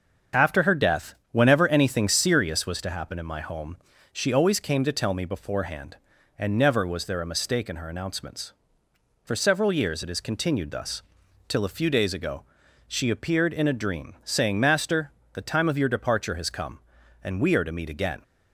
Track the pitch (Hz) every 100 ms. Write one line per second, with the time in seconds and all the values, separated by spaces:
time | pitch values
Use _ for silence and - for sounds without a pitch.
0 | _ _ _ 123 147 - 170 165 101 78
1 | - - _ 117 120 143 175 147 135 -
2 | 101 - 185 160 85 78 - 87 92 85
3 | 80 85 82 78 73 80 78 90 _ _
4 | _ - 139 127 180 202 - 139 135 143
5 | 104 92 90 98 - 101 87 76 71 -
6 | _ _ _ - 104 104 143 117 90 85
7 | - 90 85 82 - - - 82 82 85
8 | 95 - - - - _ _ _ _ _
9 | _ _ - 117 202 185 214 175 92 80
10 | 85 87 - 110 175 127 76 67 - -
11 | _ _ _ _ _ 127 101 - 165 131
12 | 101 87 80 69 - _ _ _ _ -
13 | 123 104 - 165 170 147 151 123 104 82
14 | 85 - - - 113 98 139 151 - 160
15 | 147 _ _ - - 156 165 143 139 117
16 | - 110 - 82 85 - 73 58 _ _
17 | _ _ 101 92 160 143 80 85 80 78
18 | 95 67 _ _ _